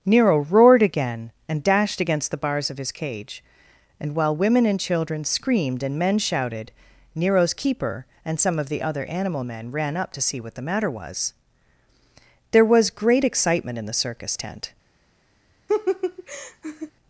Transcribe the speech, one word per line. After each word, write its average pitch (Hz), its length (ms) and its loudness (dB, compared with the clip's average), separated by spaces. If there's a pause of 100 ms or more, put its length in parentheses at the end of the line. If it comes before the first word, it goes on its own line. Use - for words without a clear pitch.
Nero 202 340 6
roared 220 420 8
again 120 500 0 (160)
and 151 160 -2
dashed 196 380 2
against 156 300 -2
the 156 60 -4
bars 143 340 -4
of 135 80 -10
his 131 120 -8
cage, 113 520 -10 (560)
and 147 160 -6
while 156 200 0
women 226 300 4
and 202 140 2
children 160 440 -2
screamed 143 600 -2
and 139 140 -4
men 185 200 0
shouted, 123 540 -4 (420)
Nero's 175 400 2
keeper 131 540 -4 (180)
and 160 140 -4
some 175 180 0
of 143 120 -4
the 147 120 -4
other 147 240 -4
animal 170 380 -4
men 117 300 -8
ran 151 260 -4
up - 160 -6
to - 80 -12
see 127 200 -4
what 113 140 -12
the 123 80 -10
matter 185 280 -2
was. 92 420 -8 (1200)
There 226 120 8
was 226 260 4
great 240 340 0
excitement 170 540 -2
in 110 80 -8
the 107 60 -6
circus - 440 -6
tent. - 360 -12 (2500)